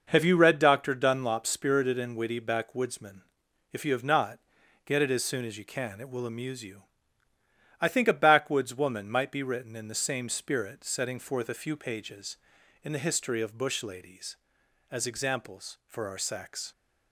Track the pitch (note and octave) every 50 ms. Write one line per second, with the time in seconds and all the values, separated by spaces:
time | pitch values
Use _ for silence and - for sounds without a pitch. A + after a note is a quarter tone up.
0 | _ - - D#3+ D3 F3 F#3 E3 E3+ E3 E3 C#3+ D#3 D3 C#3 C#3 - - C3+ B2
1 | C#3 C3 C3 C3 C3 A#2 A2+ A2+ - - - - - C#3+ C#3 C#3 C3+ B2+ B2 B2+
2 | B2 A#2+ A#2+ A2+ A2+ A2+ A#2 A#2+ A2+ A2 A2+ A2+ A2+ - - B2 B2+ A#2+ - -
3 | A2+ G2+ F#2+ F#2+ _ _ _ _ _ _ _ _ _ _ - A#2+ - D3+ C3 A#2+
4 | A#2 C#3 D#3 D3 A2+ G2+ A2+ - _ _ _ _ _ _ _ _ _ - C#3 C#3+
5 | D3 C3 C3 A#2+ - - - B2+ A#2+ A2+ G#2 G#2+ G2+ - - C#3 C3 A2 G2 G2+
6 | B2+ C3+ B2+ B2 A#2+ A#2 A2+ A#2 B2 C3 C3 B2 A2+ F#2+ F#2+ G2 - _ _ _
7 | _ _ _ _ _ _ _ _ _ _ _ _ _ _ _ _ E3+ E3 - B3+
8 | A#3+ A3 F3 C#3 - D#3 D3+ D3 D3 - D3+ C#3 C3 A#2+ B2 B2 D3 C#3 A#2+ G#2
9 | G2 G#2 A2+ B2+ C3+ C#3 - C#3 C#3 C3 B2 B2 - A2 A2+ A2+ G#2+ G#2+ A2 -
10 | - - C#3+ B2+ B2 A2+ - - - - D3 B2 G2+ G2 C3 - - - - -
11 | B2+ A#2+ B2+ A#2+ - - C#3 B2+ A2+ - B2+ - - D#3 D3+ D3 - C3 A2+ G#2+
12 | G2+ - G#2+ G2+ G2 - - _ _ _ _ _ _ _ _ _ _ D3 D3+ C#3
13 | C3 E3+ D3+ - - - A#2+ A2+ A2 G#2+ A2 A2+ C3 C3+ - - - G#2 F#2 F#2
14 | F2 F2 F#2 F#2 - - - _ _ _ _ _ _ _ _ _ _ _ C3+ B2
15 | A2+ B2 A2 G#2+ C#3 C3+ C3+ B2 - - F#2+ F#2+ - - - _ _ _ - A#2+
16 | A2 G2 F#2+ F#2 - - - F#2+ F#2 - - - - - _ _ _ _ _ _
17 | _ _